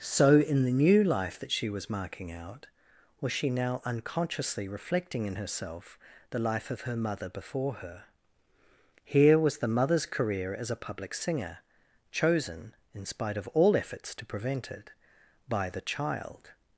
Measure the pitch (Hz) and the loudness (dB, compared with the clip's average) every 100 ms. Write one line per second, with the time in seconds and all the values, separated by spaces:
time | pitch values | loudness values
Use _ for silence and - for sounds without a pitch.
0 | - - 139 147 151 139 127 127 156 208 | -4 4 8 8 6 2 2 4 6 6
1 | 196 110 90 - - - 110 101 - 101 | 6 2 -2 -6 -6 -4 -2 -4 -4 -4
2 | 92 - 90 85 85 123 - _ _ _ | -4 -8 -10 -10 -12 -14 -20 _ _ _
3 | _ _ 135 - 143 123 123 127 123 117 | _ _ -4 -2 -2 0 0 -2 -4 -6
4 | - - 170 - - - 98 101 - 180 | -4 -2 -2 -2 -4 -4 -6 -8 -2 -4
5 | 180 127 104 95 98 - 87 85 - - | -2 -4 -4 -4 -6 -6 -8 -10 -14 -20
6 | - - _ 120 113 110 - 120 127 117 | -20 -20 _ -2 0 -2 -4 -8 -4 -2
7 | 110 101 92 95 - 135 135 117 90 85 | -2 -4 -6 -10 -8 -4 -4 -6 -12 -14
8 | - _ _ _ _ _ _ _ _ _ | -20 _ _ _ _ _ _ _ _ _
9 | - 139 147 156 156 - 113 117 135 165 | 2 8 8 8 4 0 0 2 2 2
10 | - - 113 95 92 104 113 117 - 98 | 0 -2 0 0 -2 -4 -6 -6 -8 -10
11 | 95 - - 156 87 87 _ _ _ _ | -10 -6 -2 -2 -4 -10 _ _ _ _
12 | _ - 160 170 113 82 104 _ _ 104 | _ 0 2 2 -2 -10 -14 _ _ -12
13 | 95 - 110 104 95 156 190 139 - - | -12 -6 -4 -4 0 4 6 4 -2 -12
14 | - - - 107 117 135 - - - - | -12 -14 -8 -6 -4 -4 -6 -14 -16 -20
15 | _ _ _ _ - 107 92 92 - - | _ _ _ _ -4 -2 -2 -4 -6 -4
16 | 147 120 - - - - _ | -4 -4 -8 -14 -20 -20 _